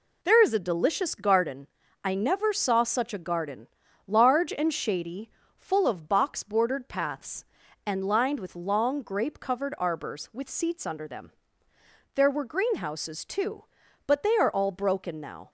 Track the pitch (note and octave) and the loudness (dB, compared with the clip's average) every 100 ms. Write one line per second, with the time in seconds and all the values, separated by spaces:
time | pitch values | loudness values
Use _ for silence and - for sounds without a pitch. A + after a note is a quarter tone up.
0 | _ _ - A#4 G4+ G#3 F3 E3+ B3 - | _ _ 4 6 6 2 -2 0 0 0
1 | F4+ - G#3 F#3+ D#3 C3 D3 _ _ _ | -6 -2 2 4 2 -6 -14 _ _ _
2 | G3 F#3+ A3+ G4 G#4+ G4+ - A#3 A#3 - | -4 -2 0 0 0 0 2 2 2 -2
3 | A3+ G3 E3+ E3+ D3+ B2 A#2 _ _ _ | -4 -6 -4 -4 -4 -10 -16 _ _ _
4 | - G#3+ B3 D4 E4 - D#4 - - F#3 | 0 6 6 6 0 0 0 0 -2 -2
5 | E3+ F3+ A3 _ _ _ - G4 E4+ F3+ | -2 -8 -10 _ _ _ 0 2 2 0
6 | D#3 G3 C#4+ - - G#3+ A3+ C4+ - F#3+ | 2 2 2 -2 -2 0 2 -2 -4 -4
7 | D#3 C#3 - - - _ _ _ - F#3+ | -4 -6 -12 -16 -18 _ _ _ -4 -2
8 | F#3+ G#3+ C4 C#4+ F#3+ F3 F3 G#3 A#3+ D4 | 0 2 2 -2 -6 -8 0 2 2 -2
9 | - G3 C4+ - - B3 C#4 - F3+ E3 | -4 -4 -4 -6 -4 -4 -4 -2 -2 -2
10 | B2+ C#3 - A3+ - - E4 E4 F#3 D#3 | -6 -8 -12 -10 -8 -4 -4 -4 -8 -8
11 | D3+ A#2+ F2 _ _ _ _ _ _ _ | -10 -10 -14 _ _ _ _ _ _ _
12 | _ - C#4 C#4 A#3+ E4 A#4 E4 E3+ D#3 | _ 2 2 2 -4 0 0 0 -2 -6
13 | - D#3+ - - D4 - _ _ _ _ | -8 -10 -8 -4 -4 -4 _ _ _ _
14 | - C#4+ G#4 A4+ C4 G3 G3 F3+ G3 F#3+ | 0 2 4 4 2 2 -2 0 0 0
15 | F#3 D#3 C#3+ E2 F#2+ | -2 -8 -10 -12 -16